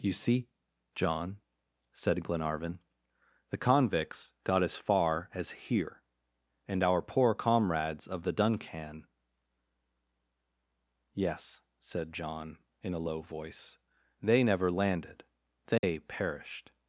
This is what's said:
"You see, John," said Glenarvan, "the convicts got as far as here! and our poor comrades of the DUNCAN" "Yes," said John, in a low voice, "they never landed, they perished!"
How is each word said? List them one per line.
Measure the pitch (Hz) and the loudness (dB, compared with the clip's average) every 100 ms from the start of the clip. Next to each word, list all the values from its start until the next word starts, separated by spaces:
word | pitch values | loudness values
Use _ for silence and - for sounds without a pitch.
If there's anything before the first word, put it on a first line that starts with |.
"You | 101 | -2
see, | 87 - 127 120 _ _ _ _ | 0 2 0 0 _ _ _ _
John," | - 92 80 87 101 _ _ _ _ _ | -2 0 0 -4 -8 _ _ _ _ _
said | - - 87 | -2 0 0
Glenarvan, | 85 85 78 78 85 90 _ _ _ _ _ _ _ | 0 -2 0 -2 -4 -8 _ _ _ _ _ _ _
"the | - | -2
convicts | - 143 120 82 78 - - _ | 4 4 4 2 -2 -8 -16 _
got | - 92 | 2 4
as | 87 | 2
far | - - 98 82 80 92 | 0 2 4 4 0 -4
as | 92 87 | -8 -8
here! | - - 113 80 - _ _ _ _ _ _ - | -10 -2 0 0 -8 _ _ _ _ _ _ -4
and | 95 | 0
our | 92 90 | 2 2
poor | - - 123 | 2 2 2
comrades | 101 117 117 101 80 78 76 - | 2 2 4 4 0 -2 -6 -6
of | 92 | -4
the | 87 | -2
DUNCAN" | 85 107 107 - 82 76 78 - _ _ _ _ _ _ _ _ _ _ _ _ _ _ _ _ _ _ _ _ | 2 2 2 -4 -10 -10 -12 -18 _ _ _ _ _ _ _ _ _ _ _ _ _ _ _ _ _ _ _ _
"Yes," | 101 92 78 - - _ _ | -2 -2 -2 -12 -20 _ _
said | - 90 80 | -10 -8 -6
John, | 85 78 80 78 78 _ _ | -8 -8 -6 -10 -14 _ _
in | 90 | -6
a | 87 82 | -4 -4
low | 80 | -6
voice, | 80 78 80 - - - _ _ _ _ | -8 -10 -10 -14 -20 -20 _ _ _ _
"they | 101 123 | 2 4
never | 120 95 92 | 4 4 2
landed, | 87 101 90 - - - _ _ _ - | 2 2 0 -4 -18 -20 _ _ _ -2
they | 113 98 80 | 0 2 -2
perished!" | - - 92 71 - - - _ | -8 -4 -4 -4 -12 -16 -18 _